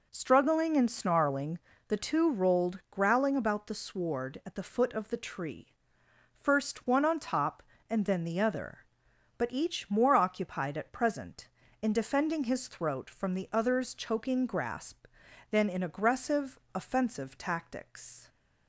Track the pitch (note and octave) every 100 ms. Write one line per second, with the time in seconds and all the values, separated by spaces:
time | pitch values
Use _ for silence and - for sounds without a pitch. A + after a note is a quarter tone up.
0 | _ - - C4 C#4 D#4+ D#4+ D4+ A#3+ -
1 | F#3+ E3 D3 C#3 D3 F3 _ _ _ G#3+
2 | - D#4 E4 A3 F#3 F3+ F3+ F#3 _ -
3 | G3 B3 C#4 C#4 A3 G#3 - G#3+ - G3
4 | E3+ C3+ C3 - G3 - - - B3 A3+
5 | G3+ A#3 - - E3 F2+ - _ _ _
6 | _ _ _ _ - C#4+ - - - B3+
7 | D4+ E4 - D#3 D3 - _ _ _ A3
8 | G3+ F#3 E3 E3+ G#3+ D#3+ D#2+ - _ _
9 | _ _ _ _ A#3+ B3 E4+ - - G3+
10 | B3+ B3+ F#3 - F3 - C#3 D3 - -
11 | A#3 E3 F2 - - _ _ _ A3 G#3+
12 | G#3+ C#4 D#4 D#4+ A#3 B3+ - - D#3+ C3+
13 | - - F#3+ F#3 - A3 A3+ B3+ B3+ -
14 | - A3+ C4 B3+ B3+ F3 B2 E2+ - -
15 | - - - - - G#3+ G#3 F#3 F3+ F3+
16 | A3 B3+ - D4 C4+ - _ F#3 - C4
17 | B3 - C3+ - - E3+ - - - -
18 | - - - _ _ _